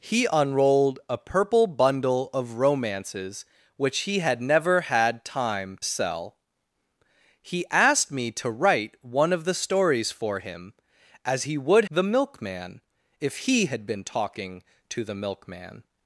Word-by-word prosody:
He 240 +2 +1
unrolled 140 -2 +3
a 120 - -3
purple 205 - +2
bundle 130 - +1
of 125 -4 -5
romances 105 -7 -2 0.3
which 135 -1 0
he 200 0 -1
had 125 -9 0
never 160 +7 +3
had 115 -6 +1
time 100 -7 -5
sell. - - -4 1.0
He 175 -1 -5
asked 290 - +6
me 120 -5 -5
to 120 - -4
write 150 - +1
one 140 +7 +1
of 175 -3 -1
the 185 0 0
stories 180 - +1
for 100 -3 -5
him, 90 +2 -14 0.5
as 130 0 -1
he 150 +2 -4
would 190 +11 +5
the 180 +4 +1
milkman, 120 - -3 0.4
if 140 -2 -4
he 255 -7 +3
had 120 - -7
been 100 -1 -6
talking 90 -1 -6 0.3
to 120 - -4
the 110 -2 -9
milkman. 95 -2 -10
135 Hz, 140 wpm, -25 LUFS, 110-175 Hz, 1.0 s, asked